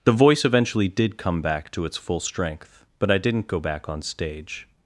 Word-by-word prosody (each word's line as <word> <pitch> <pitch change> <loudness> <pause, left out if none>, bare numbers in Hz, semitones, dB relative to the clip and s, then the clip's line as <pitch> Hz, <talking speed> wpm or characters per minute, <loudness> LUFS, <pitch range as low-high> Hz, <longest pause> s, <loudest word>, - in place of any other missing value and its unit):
The 120 - +7
voice 145 +5 +7
eventually 120 -5 +3
did 100 +3 -1
come 85 -4 -2
back 75 -2 -2
to 85 - -4
its 80 - -7
full 85 -1 -4
strength, 85 -2 -6
but 105 - +2
I 100 - +5
didn't 115 +1 0
go 95 -4 -3
back 75 -1 -5
on 75 -1 -7
stage. 75 +1 -7
90 Hz, 210 wpm, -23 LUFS, 80-115 Hz, -, The